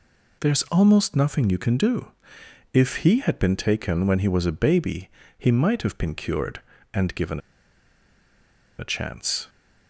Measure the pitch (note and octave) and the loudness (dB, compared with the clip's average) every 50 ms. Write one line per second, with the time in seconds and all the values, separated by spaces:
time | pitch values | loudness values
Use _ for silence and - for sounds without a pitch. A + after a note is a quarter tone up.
0 | _ _ _ _ _ _ _ _ - D3 D3 - - - E3+ F3 G3+ G#3 G#3 G#3 | _ _ _ _ _ _ _ _ -2 0 0 0 -4 0 2 4 6 6 6 6
1 | - - - C3+ C#3+ D3 - D3+ B2 G2 F#2 F2+ - A#2 A#2+ C3 G3+ A#3 B3 G3 | 2 0 0 0 0 0 0 0 0 0 0 0 0 0 0 2 2 0 0 -4
2 | - - _ _ _ - - - - - - - _ _ - C3 C3 B2+ - - | -6 -12 _ _ _ -20 -20 -20 -20 -20 -20 -20 _ _ 2 2 2 2 -2 0
3 | - D#3+ G#3+ C4 - F3 - - - F#2 F#2+ - - A2 G#2 G#2+ - - E2+ E2+ | 2 4 4 4 0 -2 -2 0 0 0 0 0 0 0 -2 0 -2 -4 -2 0
4 | F#2+ G2 F#2+ F#2 G2 G2+ F2+ F2+ F2 F2 D#2+ - - C3+ F3 F3+ - F2 D#2 F2 | 0 0 0 0 0 0 0 0 0 0 -2 0 0 2 2 0 0 -2 -8 -8
5 | F#2 _ _ - - - _ _ - B2+ A#2+ A#2+ C#3+ G3 A#3+ A3 - G2+ - _ | -12 _ _ -20 -20 -20 _ _ 0 2 2 4 2 0 0 -2 -4 -6 -4 _
6 | - D#2+ D2+ - - - E2 D#2 C2 G1+ - - _ _ - _ _ _ - G2+ | -4 -4 -4 -6 -6 -4 -4 -4 -4 -6 -8 -14 _ _ -20 _ _ _ -2 -2
7 | F#2+ F2+ - - F2 E2 E2 D2 _ _ _ _ _ _ _ _ _ _ _ _ | -2 -2 -2 -4 -4 -4 -4 -10 _ _ _ _ _ _ _ _ _ _ _ _
8 | _ _ _ _ _ _ _ _ _ _ _ _ _ _ _ - - - - - | _ _ _ _ _ _ _ _ _ _ _ _ _ _ _ -16 -10 -10 -8 -8
9 | - - A#1+ - - - - - - - _ _ _ _ _ _ _ | -8 -10 -10 -10 -8 -8 -8 -8 -10 -14 _ _ _ _ _ _ _